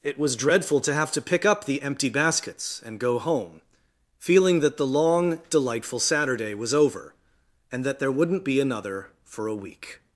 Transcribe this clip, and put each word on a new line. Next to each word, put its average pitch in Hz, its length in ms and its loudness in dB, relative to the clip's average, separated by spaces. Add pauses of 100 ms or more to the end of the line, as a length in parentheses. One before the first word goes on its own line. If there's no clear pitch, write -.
It 143 140 -4
was 143 180 0
dreadful 147 460 2
to 147 120 -2
have 151 200 0
to 151 80 -2
pick - 240 0
up 208 200 2
the 135 160 -2
empty 143 280 -2
baskets - 760 -2
and 110 160 -14
go 123 200 0
home, 120 420 -4 (580)
feeling 185 400 4
that 143 180 0
the 143 80 0
long, 165 540 2 (100)
delightful 123 500 0
Saturday 123 540 -2
was 113 200 -6
over, 139 400 2 (580)
and 127 140 -6
that 135 140 -4
there 135 120 0
wouldn't 170 320 0
be 135 160 0
another 101 520 -4 (120)
for - 240 -8
a 110 80 -4
week. - 460 -16 (140)